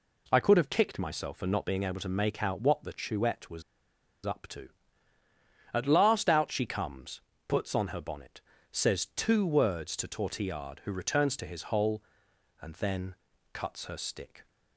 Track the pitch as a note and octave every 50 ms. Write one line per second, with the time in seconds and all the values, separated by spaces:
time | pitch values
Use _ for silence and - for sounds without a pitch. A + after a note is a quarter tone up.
0 | _ _ _ _ _ - - B2+ - - G3+ F3+ C#3+ - - - G#3+ - - -
1 | F#2 D#2 D2+ - - D2 C#2+ - F#2+ F#2 G2 G2+ - - G2 F#2+ G2 F#2+ F#2 F#2
2 | - F#2+ F#2 G2 G#2 G#2+ - - A2 G2 F#2+ F2 A2+ C#3 D3+ - - F2 F2 -
3 | - - A2+ G2+ A2 A#2+ - _ - - E2+ E2 D#2+ _ _ _ _ _ _ _
4 | _ _ _ _ - G2+ G2 - - - - - C2+ - _ _ _ _ _ _
5 | _ _ _ _ _ _ _ _ _ _ _ _ _ - - A#2+ B2 C3+ D3+ F3
6 | G3 G#3+ A3+ G#3 - - D#3+ D#3 D3+ - - - B2 - - - F2+ C#2+ C#2 C2+
7 | C2+ - - - _ _ _ _ _ - D#3 D#3+ - - - A#2 G#2 F#2 - F2
8 | D#2 D#2+ D2+ D2 C2+ - _ - _ _ _ _ _ _ - - - A#2+ G2+ F#2
9 | - _ _ - - - A3+ G#3+ G3+ E3+ D3 D3 B2+ G#2 F2+ E2 D#2+ - - -
10 | - - - - G#2 F2+ - - G#2 F#2 E2 D2+ C#2+ C#2 C#2 - - G2+ F#2+ F#2
11 | - - - D3 D3 C#3+ - - - D#2+ F2 E2 - - - G#2+ G#2+ A2 G#2+ G#2+
12 | _ _ _ _ _ _ _ _ _ _ _ _ - D#2+ D#2+ - G#2 G2+ F#2+ F#2
13 | F#2 F#2 F2+ _ _ _ _ _ _ _ _ - - - _ - - - E2+ -
14 | - - - - C#2+ _ _ - - _ _ _ _ _ _